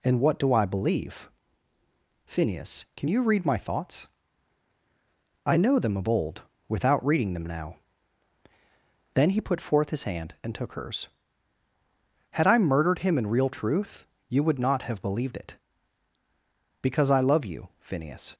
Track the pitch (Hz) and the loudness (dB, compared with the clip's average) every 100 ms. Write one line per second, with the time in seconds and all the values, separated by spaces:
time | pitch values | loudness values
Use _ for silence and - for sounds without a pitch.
0 | 127 123 139 - 135 120 101 98 123 165 | 2 4 2 2 2 4 2 0 0 -2
1 | - - - _ _ _ _ _ _ _ | -4 -14 -20 _ _ _ _ _ _ _
2 | _ _ _ - 139 78 69 - - - | _ _ _ 0 0 -2 -6 -8 -10 -6
3 | 147 226 233 208 165 113 - 104 185 - | -2 0 2 2 2 -2 -2 -6 -6 -12
4 | - _ _ _ _ _ _ _ _ _ | -14 _ _ _ _ _ _ _ _ _
5 | _ _ _ _ - 147 214 277 123 95 | _ _ _ _ 2 4 4 2 2 0
6 | 95 113 78 - - _ _ 104 127 143 | 0 0 0 -8 -20 _ _ 0 2 2
7 | 131 156 104 87 82 82 78 - _ _ | 2 0 0 -4 -4 -6 -8 -12 _ _
8 | _ _ _ _ - _ _ _ _ _ | _ _ _ _ -20 _ _ _ _ _
9 | _ - 156 196 - 175 - 147 151 147 | _ 2 2 2 -2 -4 2 0 2 -4
10 | 113 87 82 - 123 107 120 - 131 - | -4 -6 -8 -10 -10 -8 -8 -8 -10 -10
11 | - _ _ _ _ _ _ _ _ _ | -12 _ _ _ _ _ _ _ _ _
12 | _ _ _ - 175 233 170 135 160 180 | _ _ _ 0 4 4 4 4 2 0
13 | 190 151 104 120 131 - 107 165 208 - | 0 0 2 0 0 -2 -2 -2 -4 -14
14 | _ _ _ 127 156 135 127 135 - 104 | _ _ _ 0 2 0 0 0 -2 -4
15 | 101 101 127 - - - _ _ _ _ | -2 -2 -4 -8 -14 -20 _ _ _ _
16 | _ _ _ _ _ _ _ _ 131 - | _ _ _ _ _ _ _ _ -2 2
17 | 139 135 131 151 104 64 92 _ - 90 | 4 4 4 2 0 -10 -12 _ -10 -8
18 | 80 62 - | -8 -12 -12